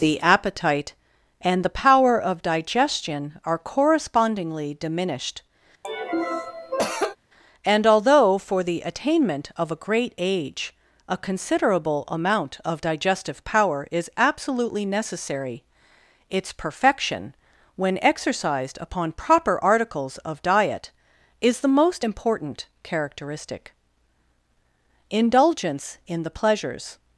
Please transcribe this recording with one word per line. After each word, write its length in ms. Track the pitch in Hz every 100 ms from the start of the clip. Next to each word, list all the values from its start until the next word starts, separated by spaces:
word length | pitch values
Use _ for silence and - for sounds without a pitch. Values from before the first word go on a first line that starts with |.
The 180 | 160 147
appetite 720 | 165 196 202 - 165 143 - _ _ _ _ _
and 220 | 180 185
the 140 | 180 -
power 420 | 269 269 254 233
of 220 | 190 180
digestion 960 | 180 165 160 240 285 - - 147 143 -
are 140 | - 165
correspondingly 1120 | - - 294 311 - 233 226 208 165 156 147
diminished, 680 | 147 160 160 185 131 - - _ _ _ _ - - - 330 339 339 659 - - 539 - 466 440 415 _ _ _ _
and 220 | 190 214 220
although 500 | 214 214 294 214 196
for 260 | - 185
the 200 | 175 170
attainment 680 | 170 - 269 330 233 143 - -
of 160 | 165
a 100 | 160
great 300 | - 226 247 -
age 560 | 180 190 139 - - _ _ _ -
a 80 | 180
considerable 880 | - 190 - 330 277 180 156 147 -
amount 500 | 165 175 220 262 -
of 200 | - 165
digestive 600 | 165 156 190 190 - 139 -
power 420 | 214 202 143 143
is 200 | 170 170 -
absolutely 680 | 254 302 - 254 233 208
necessary, 800 | 202 196 226 170 - 139 131 120 _ _ _ _ _ _ _
its 240 | 190 -
perfection, 840 | - 160 - 262 277 - 104 104 - _ _ _
when 240 | - 190 190
exercised 760 | 277 302 311 - 170 139 131 -
upon 300 | - 185 165
proper 460 | - - 330 226 180
articles 580 | 185 226 226 156 135 -
of 240 | 160 151
diet, 480 | 180 202 180 110 - _ _ _ _ _
is 200 | 240 240
the 140 | 277
most 300 | 269 330 -
important 640 | 233 - 226 220 147 - - _
characteristic. 960 | - 165 143 - 143 151 - 107 - _ _ _ _ _ _ _ _ _ _ _ _ _ _
Indulgence 880 | 214 233 247 311 330 175 139 - - -
in 160 | 170
the 100 | 160
pleasures 640 | - 214 214 139 95 - - _